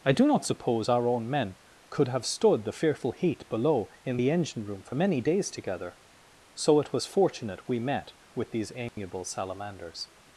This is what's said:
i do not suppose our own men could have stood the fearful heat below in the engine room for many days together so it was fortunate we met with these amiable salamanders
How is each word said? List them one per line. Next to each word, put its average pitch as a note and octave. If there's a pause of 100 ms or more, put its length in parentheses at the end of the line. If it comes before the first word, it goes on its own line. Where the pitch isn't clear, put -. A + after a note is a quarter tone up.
i C3+
do A3+
not C#4+
suppose A2+
our A#2+
own A#2+
men B2 (320)
could D3
have B2
stood D#3
the G#2+
fearful C#3+
heat -
below A#2+ (140)
in B2+
the B2
engine D#3
room G2+
for -
many E3
days D#3+
together F2+ (560)
so D3+
it -
was B2
fortunate A#2+
we A#2+
met B2 (200)
with A#2
these A2
amiable G2+
salamanders F#2+ (260)